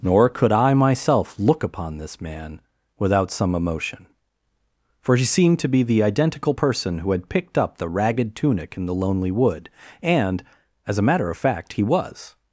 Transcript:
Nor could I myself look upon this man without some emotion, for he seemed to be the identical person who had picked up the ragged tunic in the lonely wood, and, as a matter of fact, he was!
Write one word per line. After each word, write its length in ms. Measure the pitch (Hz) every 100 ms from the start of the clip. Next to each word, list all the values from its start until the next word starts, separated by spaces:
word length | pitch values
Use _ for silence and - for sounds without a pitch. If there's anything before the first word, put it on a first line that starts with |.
Nor 280 | 92 95 123
could 220 | - 117
I 220 | 107 131
myself 640 | 135 135 127 - 127 92 -
look 260 | 101 -
upon 340 | 87 - 82 78
this 220 | 78 -
man 400 | 82 78 78 - _ _ _ _
without 320 | 98 98 92
some 240 | - 95
emotion, 540 | 87 87 80 - - 92 _ _ _ _ _ _ _ _ _
for 160 | -
he 100 | 123
seemed 340 | 127 - 170 170
to 100 | 143
be 140 | 131
the 180 | 120 110
identical 520 | 107 104 160 143 151
person 480 | 135 143 117 92 85
who 120 | 95
had 180 | 92 -
picked 280 | - - -
up 200 | 107 -
the 120 | 85
ragged 460 | 90 110 120 113
tunic 420 | - 151 101 76 -
in 80 |
the 100 | 90
lonely 360 | 90 95 95 92
wood, 380 | 98 127 80 87 _ - -
and, 420 | 165 170 98 92 - _ _ _ -
as 100 | 101
a 60 |
matter 260 | 107 175 87
of 80 | 85
fact, 360 | 139 87 -
he 100 | -
was! 520 | 104 175 - - - _ _